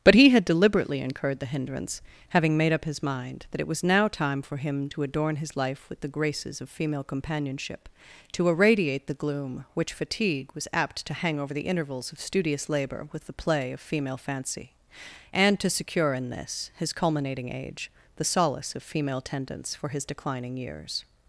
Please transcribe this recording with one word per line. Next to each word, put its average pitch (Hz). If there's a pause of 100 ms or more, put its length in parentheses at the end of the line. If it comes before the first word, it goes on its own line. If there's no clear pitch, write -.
But 196
he 269
had 233
deliberately 170
incurred 131
the 135
hindrance, 135 (280)
having 160
made 160
up 156
his 151
mind 131
that -
it 147
was 156
now 190
time 139
for 139
him 139
to 151
adorn 151
his 151
life 135
with -
the 147
graces 151
of 127
female 151
companionship, 139 (440)
to 175
irradiate 175
the 147
gloom 139
which 165
fatigue 151
was -
apt -
to 156
hang 156
over 143
the 143
intervals 143
of 156
studious 160
labor 143
with -
the -
play 139
of 135
female 135
fancy, - (600)
and 196
to 190
secure 165
in 127
this, -
his -
culminating 139
age, - (280)
the 156
solace 147
of -
female 139
tendance -
for -
his 143
declining 127
years. 98 (240)